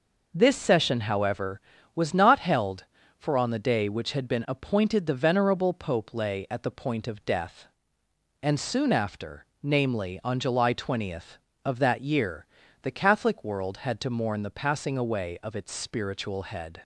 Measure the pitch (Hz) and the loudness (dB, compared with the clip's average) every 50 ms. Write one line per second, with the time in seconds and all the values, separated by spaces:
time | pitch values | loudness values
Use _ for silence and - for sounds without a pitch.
0 | _ _ _ _ _ _ - 165 220 277 - - - - 190 165 - - 135 117 | _ _ _ _ _ _ 2 6 6 6 6 4 4 4 6 6 6 2 0 0
1 | 104 110 107 101 101 98 101 - 98 95 98 - _ _ _ - _ _ _ 165 | 0 0 0 2 2 0 0 -2 -4 -6 -6 -8 _ _ _ -20 _ _ _ -2
2 | 170 147 180 185 196 226 277 269 - 175 160 123 104 98 95 92 - _ _ _ | -2 0 4 6 8 8 6 6 4 0 2 2 2 0 -4 -8 -12 _ _ _
3 | _ _ _ _ - - 147 127 123 117 117 110 101 131 120 110 104 101 104 117 | _ _ _ _ -4 0 2 2 2 0 -2 -2 0 2 2 2 2 0 -2 -4
4 | 113 - - 143 127 117 131 117 120 - 131 - - - 202 208 214 208 - 214 | -4 -2 -4 -4 -2 -2 -2 -4 -2 -4 -8 -8 -4 0 2 2 2 4 2 0
5 | 170 160 139 127 147 160 175 202 196 196 196 175 185 185 175 _ - - 131 113 | 0 0 -2 2 2 2 4 4 4 2 2 2 2 0 0 _ -2 0 0 0
6 | 107 - - 113 110 104 98 98 95 _ 120 120 - 127 - - - 127 117 113 | -2 -4 -4 -4 -2 -2 -2 -4 -6 _ -8 -4 -4 -6 -6 -4 -6 -4 -4 -4
7 | 107 120 107 101 _ - 107 90 85 85 - - - _ _ _ _ _ _ _ | -4 -6 -10 -6 _ -2 -2 0 -2 -6 -10 -20 -20 _ _ _ _ _ _ _
8 | _ _ _ _ _ _ _ _ - 147 147 139 - - - 254 302 277 185 120 | _ _ _ _ _ _ _ _ 0 0 0 0 -2 -4 -2 0 2 2 2 2
9 | 104 101 - - - 78 73 71 - _ _ _ - 143 147 143 139 131 120 110 | 0 -2 -6 -12 -14 -14 -14 -16 -20 _ _ _ -2 2 2 2 2 2 0 -2
10 | 98 90 92 92 - 123 127 127 123 135 120 123 120 120 123 - - - 139 113 | -4 -6 -8 -6 -4 -4 -4 -2 -2 0 2 4 2 2 2 0 -4 -4 -4 -2
11 | 107 92 85 85 - - - _ _ _ _ _ _ 139 131 117 139 127 117 113 | -2 -4 -6 -10 -12 -16 -20 _ _ _ _ _ _ -6 0 2 2 2 2 2
12 | 127 143 151 147 113 92 80 76 - _ _ - - - _ _ - 135 - - | 0 0 0 0 0 0 -4 -10 -16 _ _ -20 -20 -20 _ _ -8 -8 -6 2
13 | - 196 214 - - 233 208 - - 107 101 98 95 95 98 - - 131 117 - | 4 4 4 4 2 -2 -2 -2 -6 -6 -4 -2 -4 -4 -6 -6 -6 -6 -6 -4
14 | - 135 120 117 113 110 107 104 104 101 _ - - 143 147 - - 143 135 131 | -4 -4 -2 -2 -2 -2 -2 -2 -4 -6 _ -4 -2 -2 -2 -2 -4 -4 -2 -2
15 | 123 113 113 101 92 85 85 - - 92 95 104 - - - - - - - 117 | -2 -2 -2 -2 -4 -6 -8 -8 -10 -8 -8 -8 -10 -8 -12 -12 -10 -6 -6 -4
16 | 104 98 98 - - 107 98 98 92 - 110 90 82 82 82 - - | -4 -4 -6 -6 -6 -6 -6 -6 -6 -6 -8 -8 -8 -10 -12 -16 -20